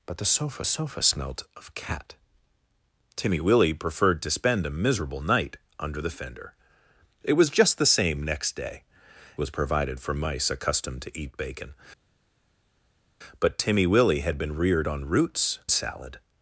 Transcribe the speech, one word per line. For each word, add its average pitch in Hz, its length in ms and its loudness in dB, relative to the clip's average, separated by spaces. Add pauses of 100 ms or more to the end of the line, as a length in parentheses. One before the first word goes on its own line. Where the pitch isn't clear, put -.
But - 120 -8
the 104 80 -6
sofa 135 400 0
sofa - 380 -4
smelt 67 420 0 (120)
of - 180 -18
cat. - 420 -8 (1000)
Timmy 92 240 0
Willie 87 340 6
preferred 82 480 2
to 78 80 -6
spend 110 360 0
a 71 60 -4
miserable 80 500 -2
night 76 360 0 (220)
under 76 220 -6
the 80 100 -4
fender. - 420 -12 (720)
It 151 100 2
was 165 160 6
just - 280 4
the 147 80 2
same 76 380 2
next 76 320 -4
day. - 280 -8 (540)
Was 69 120 -2
provided 71 500 -2
for 73 140 -4
mice 73 360 -2
accustomed 67 520 -4
to - 160 -12
eat 76 180 -10
bacon; 67 380 -10 (1700)
but - 180 2
Timmy 104 280 4
Willie 90 340 6
had 73 180 -2
been 76 160 -4
reared 82 320 2
on 71 220 -4
roots 147 500 0 (120)
salad. - 480 -4 (240)